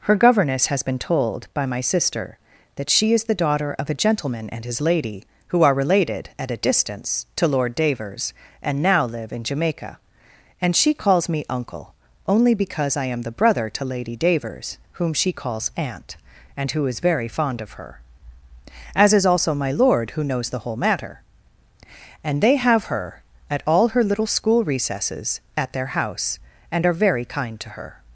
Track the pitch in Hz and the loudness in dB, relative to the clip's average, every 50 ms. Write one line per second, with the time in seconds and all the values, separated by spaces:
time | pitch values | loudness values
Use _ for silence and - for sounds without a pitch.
0 | - - 214 190 233 240 240 220 165 139 131 127 - - 143 135 - - 131 127 | 4 2 4 6 6 6 6 6 2 2 0 0 0 0 -2 -2 -2 -2 -4 -4
1 | - - 175 151 123 113 95 117 - - _ 147 139 131 127 123 127 - - 175 | 0 0 2 2 2 2 0 -4 -8 -6 _ -4 -2 -2 -2 -4 -2 0 0 0
2 | - - - 113 95 - - _ _ _ _ _ _ _ _ - 143 - - - | 0 0 -2 -4 -8 -8 -12 _ _ _ _ _ _ _ _ -8 -2 0 0 2
3 | 220 220 226 220 226 - 214 170 175 151 147 147 151 147 - - 143 - 147 - | 4 4 2 2 2 0 0 0 2 0 2 0 -2 -4 -4 -4 -4 -4 -4 0
4 | - 214 226 - - 139 120 113 110 - - 110 113 120 117 - 147 160 175 170 | 2 2 2 2 -2 -4 -4 -4 -6 -8 -8 -8 -8 -8 -6 -2 0 2 2 0
5 | 127 113 104 95 - _ _ _ _ _ - 170 160 143 135 139 135 147 185 208 | 0 -4 -8 -10 -14 _ _ _ _ _ 2 4 4 4 4 2 2 2 4 2
6 | 170 - 107 90 - - - - 143 123 120 110 - 240 247 - - - 104 101 | 2 0 -2 -6 -8 -10 -10 -8 -6 -6 -4 -2 0 0 0 0 -2 -2 -6 -8
7 | - - - - - _ _ - 175 156 139 131 127 120 120 - 156 151 135 - | -8 -8 -8 -8 -8 _ _ 0 0 2 2 2 0 0 0 0 0 0 0 -2
8 | 110 101 101 117 - - - - - - - _ - - 139 139 156 190 190 165 | -6 -10 -8 -8 -8 -8 -8 -12 -20 -20 -20 _ -6 -4 -2 0 2 4 4 2
9 | 135 117 113 117 113 110 127 117 113 - 139 147 165 160 147 - - 98 - _ | 2 0 -4 -6 -8 -6 -8 -8 -4 -4 -2 0 0 -2 -2 -4 -10 -12 -12 _
10 | _ _ _ _ _ _ - _ _ _ _ _ 180 175 170 - - 302 302 - | _ _ _ _ _ _ -20 _ _ _ _ _ 0 0 2 2 2 2 0 2
11 | - 208 185 175 170 - 165 151 - - 127 123 120 - - 78 - - _ _ | 4 4 4 4 2 0 -4 -4 -2 -2 -4 -4 -4 -6 -10 -12 -12 -14 _ _
12 | _ _ _ _ _ - 190 220 240 240 233 185 202 - - - 147 139 - 147 | _ _ _ _ _ 2 2 4 4 4 4 2 0 -4 -2 -2 -2 -2 0 -2
13 | 135 127 123 120 113 117 113 - 208 233 190 127 113 110 - - 139 131 127 123 | -2 -2 -4 -4 -6 -8 -2 2 2 2 4 2 -2 -4 -4 -6 -6 -4 -4 -6
14 | 120 123 117 113 160 180 180 147 - 113 - - - - - - _ _ _ - | -6 -6 -4 0 2 2 2 2 -2 -6 -10 -8 -12 -12 -14 -14 _ _ _ -2
15 | 175 165 156 - - 185 - - - 131 113 110 - - - - 151 127 107 - | -2 -2 0 0 0 -2 -2 -2 -6 -4 -4 -4 -4 -6 -4 -4 -6 -6 -6 -10
16 | - - - - _ - - - - - - - 139 135 - 151 143 131 120 - | -14 -16 -18 -18 _ -20 -20 -20 -20 -14 -8 -6 -6 -2 -2 0 0 -2 -2 0
17 | - 180 170 135 117 113 - - 156 139 123 113 110 - - - 85 55 - - | 0 0 0 0 -2 -4 -4 -2 -2 -2 -2 -6 -8 -10 -12 -14 -14 -14 -16 -20
18 | - - - - - - - - - - - - - - - - - - - 165 | -20 -20 -20 -20 -20 -20 -20 -20 -20 -20 -20 -20 -20 -20 -20 -18 -18 -6 2 4
19 | 208 208 208 202 185 185 180 175 - 170 147 143 139 135 135 175 254 269 185 120 | 6 6 6 6 6 4 2 4 2 0 0 0 0 -2 2 4 4 4 4 4
20 | 117 110 - 156 151 139 131 123 120 - - 120 - 123 113 113 165 220 196 151 | 0 -2 -4 -4 -2 0 0 -2 -2 -4 -6 -6 -4 -6 -4 -2 0 0 0 -2
21 | - 82 - - _ _ _ _ _ _ _ _ _ _ _ _ - - - - | -4 -12 -12 -16 _ _ _ _ _ _ _ _ _ _ _ _ -20 -20 -20 -20
22 | - - - - - 156 143 147 190 233 285 262 233 247 233 220 - - 127 104 | -20 -20 -20 -8 -4 -2 0 2 4 4 4 4 4 4 4 4 2 -2 -4 -4
23 | 90 85 - - _ _ - - - - 147 143 - - 160 180 226 226 - 247 | -4 -6 -10 -16 _ _ -20 -20 -6 -6 -6 -2 2 4 4 4 4 4 4 2
24 | 226 196 202 - 220 - - - - 214 226 240 214 160 135 127 - - 98 101 | 2 2 0 -2 0 -2 -2 0 2 4 4 4 2 0 -2 -2 -2 -4 -4 -4
25 | - - - - 104 120 - - _ _ _ 156 135 - - 131 131 131 - 170 | -4 -6 -6 -6 -6 -8 -8 -8 _ _ _ -6 -6 -4 -4 -6 -4 -2 -2 -4
26 | 127 107 87 - - - - - - - _ _ _ - - 170 165 180 170 165 | -4 -4 -4 -6 -6 -6 -6 -8 -12 -20 _ _ _ -4 -2 0 2 2 2 4
27 | 208 196 143 120 123 - - 147 127 113 113 107 - 110 - - - - - - | 2 2 2 0 -4 -6 -6 -6 -6 -6 -8 -12 -12 -12 -12 -12 -12 -14 -14 -20
28 | _ - - | _ -20 -20